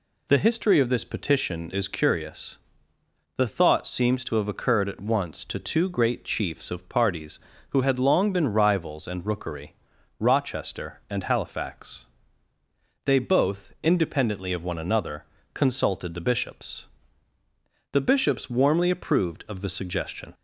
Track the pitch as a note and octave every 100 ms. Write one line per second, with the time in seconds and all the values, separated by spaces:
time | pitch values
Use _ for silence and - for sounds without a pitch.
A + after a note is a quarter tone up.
0 | _ _ _ C#3 F#3 A#3 A3 E3+ B2 B2
1 | - G#2+ - C#3 - E2 E2+ G2 F#2+ -
2 | D3 F2+ D#2 - - - _ _ _ _
3 | _ _ _ - B2 - F3+ B2+ - -
4 | B2 B2+ - A2+ G#2 G2 - A2+ G2 -
5 | G#2 A2 F2 - - G#2 - D#3 F#3 E3+
6 | A#2 B2 - - F#2+ D#2 - F2+ - B2+
7 | A2+ E2+ D#2 - - - - C#3 C3 B2+
8 | C3 D#3 G#3 F#3 C#3+ G#2 G#2 G2+ E2 D#2
9 | F2+ F2+ F#2 G#2 F2 D2 D2 _ _ _
10 | _ _ A2+ C#3 - D#2+ - - D#2 -
11 | _ G2 F#2+ A#2+ E2+ E2+ C#2 - - -
12 | - _ _ _ _ _ _ _ _ _
13 | - C3+ - F#3 F#2+ G2+ - - C#3+ F3
14 | D#3+ C#3+ A#2+ G2+ F#2 F2 F2 E2 E2+ A2
15 | D#2+ D2+ _ _ _ - C3+ B2+ A2 F#2
16 | F2 E2+ E2+ A#2+ - - - - - _
17 | _ _ _ _ _ _ _ _ _ C#3+
18 | C#3 C4+ - B2 - A#2+ C#3 E3 F3 F3+
19 | - C#3 F2+ E2 - G2 G2 - F#2 F2+
20 | D#2 - D#2 -